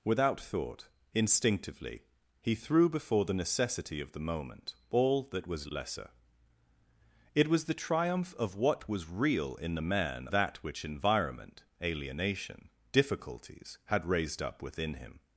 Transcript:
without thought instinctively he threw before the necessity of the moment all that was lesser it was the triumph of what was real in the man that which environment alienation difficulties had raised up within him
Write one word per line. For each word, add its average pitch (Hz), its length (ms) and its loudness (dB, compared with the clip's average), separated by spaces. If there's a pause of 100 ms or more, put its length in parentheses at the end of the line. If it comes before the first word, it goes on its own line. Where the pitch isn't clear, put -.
without 120 360 2
thought - 480 -6 (260)
instinctively 101 880 2 (380)
he 113 140 2
threw 165 340 4
before 117 360 2
the 98 80 0
necessity 90 680 -2
of 69 120 -8
the 76 60 -8
moment 76 540 -4 (160)
all 131 420 4
that 90 140 -4
was 73 260 -4
lesser 67 380 -8 (1300)
it 151 120 6
was 160 180 2
the 160 80 -2
triumph 175 640 0
of 98 180 -2
what 123 340 2
was 92 200 -2
real 90 460 0
in 85 200 -2
the 78 60 -2
man 78 460 -2
that 98 360 0
which 76 220 -8
environment 73 800 0 (180)
alienation 82 880 -4 (240)
difficulties - 920 -2
had 98 180 0
raised 82 380 0
up 65 200 -6
within 76 320 -6
him 64 260 -14 (160)